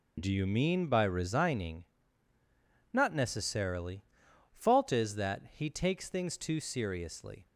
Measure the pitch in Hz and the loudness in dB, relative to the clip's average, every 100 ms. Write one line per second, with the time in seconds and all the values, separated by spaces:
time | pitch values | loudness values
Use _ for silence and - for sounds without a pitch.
0 | _ - 92 98 95 107 151 180 170 120 | _ -4 0 0 2 2 2 0 2 4
1 | 101 90 90 120 175 120 85 80 - _ | 4 2 0 0 0 0 -4 -10 -16 _
2 | _ _ _ _ _ _ _ _ _ 247 | _ _ _ _ _ _ _ _ _ 2
3 | 262 156 120 110 - 110 95 90 87 98 | 2 2 0 -2 -4 -2 -2 -2 -4 -8
4 | _ _ _ - _ - 220 262 269 120 | _ _ _ -20 _ -2 4 4 4 2
5 | 110 104 98 95 - - 151 - 180 185 | 2 0 -2 -2 -8 -8 -8 0 0 0
6 | - 185 180 - - 160 - 127 104 90 | -6 -4 -4 -6 -4 -4 -2 -2 -2 -2
7 | 82 - 104 98 - | -6 -10 -14 -16 -18